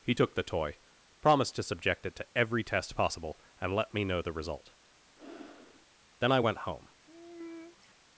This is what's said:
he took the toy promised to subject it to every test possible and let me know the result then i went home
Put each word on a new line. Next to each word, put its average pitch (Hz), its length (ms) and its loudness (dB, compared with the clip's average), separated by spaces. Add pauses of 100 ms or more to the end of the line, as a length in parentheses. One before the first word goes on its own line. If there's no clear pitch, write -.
he 123 140 0
took 123 200 2
the 92 100 -2
toy 78 320 -2 (440)
promised 143 360 4
to 107 80 -4
subject 90 420 -2
it 90 100 -6
to - 180 -10
every 117 300 2
test - 320 -2
possible 82 440 -2 (200)
and 92 160 0
let 107 180 0
me 104 100 2
know 90 180 0
the 82 100 -4
result 78 400 -6 (1500)
then 123 120 4
i 131 80 6
went 113 200 2
home - 340 -10 (1300)